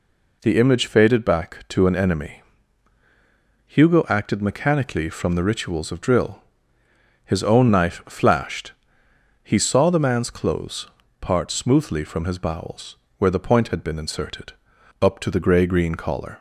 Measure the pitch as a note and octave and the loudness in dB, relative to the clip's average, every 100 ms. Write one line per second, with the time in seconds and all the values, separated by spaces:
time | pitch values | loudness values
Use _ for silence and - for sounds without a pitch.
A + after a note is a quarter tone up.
0 | _ _ _ _ A2+ G#2+ B2+ B2 - A2+ | _ _ _ _ 0 4 4 2 2 4
1 | A2 A#2+ G#2 E2+ F#2 - - - F#2 F2+ | 4 4 2 -2 -4 -16 -6 0 2 2
2 | F#2+ D#2+ - - _ _ _ _ _ _ | 0 -2 -6 -16 _ _ _ _ _ _
3 | _ _ _ _ _ _ _ - E3 E3+ | _ _ _ _ _ _ _ 4 6 4
4 | - G#2 - G#2 G2+ - C#3+ D3 B2 - | 2 -2 -2 -4 -4 -2 -2 -2 -2 -4
5 | D#2+ - F2+ F2 F#2 A2 - E2 - A2 | -6 -4 -2 0 -2 -4 -6 -8 -8 -6
6 | - A#2+ D#2+ - _ _ _ _ _ _ | 2 2 0 -10 _ _ _ _ _ _
7 | _ _ _ F#2+ E2 A#2 B2 G2 F2 - | _ _ _ -2 4 4 4 4 0 -4
8 | - - A#2+ D2+ - - - _ _ _ | -20 0 2 2 -2 -12 -14 _ _ _
9 | _ _ _ _ - G#2+ - C3 E3 F3 | _ _ _ _ -2 -2 0 2 2 0
10 | C#3 A#2+ A#2+ - F#2 D#2 - - - _ | 0 -2 -6 -6 -4 -4 -8 -12 -14 _
11 | _ _ - F2+ D#2 - A#2+ D3 - D#2 | _ _ -4 -2 -2 -6 2 2 2 -6
12 | D2+ E2+ E2+ F2 F2 E2 - - - - | -6 -6 -6 -4 -6 -6 -12 -16 -18 -20
13 | _ _ F#2+ F2+ - A#2+ A2 E2+ D#2+ D#2+ | _ _ 0 0 2 2 2 -4 -6 -8
14 | D#2 - D2+ - - _ _ _ _ _ | -8 -8 -10 -12 -18 _ _ _ _ _
15 | F#2+ - - F2+ F2 F2+ F2+ F2+ E2+ E2 | 0 0 -4 0 4 4 4 0 0 -4
16 | - C2+ - - | -6 -6 -10 -16